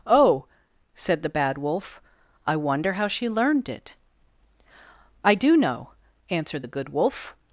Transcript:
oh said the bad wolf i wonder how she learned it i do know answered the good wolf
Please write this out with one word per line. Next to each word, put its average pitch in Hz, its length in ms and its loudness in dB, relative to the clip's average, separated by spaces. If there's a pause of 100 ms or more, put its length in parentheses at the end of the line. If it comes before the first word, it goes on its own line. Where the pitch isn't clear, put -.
oh 202 400 4 (500)
said 165 280 -2
the 160 60 -4
bad 139 280 -2
wolf 147 440 -6 (460)
i 156 80 0
wonder 151 380 -2
how 208 140 -2
she 233 220 -4
learned 247 400 0
it - 260 -12 (1300)
i 208 120 6
do 269 200 4
know 131 360 0 (380)
answered 156 340 -4
the 123 60 -12
good 139 240 -8
wolf 156 440 -2 (180)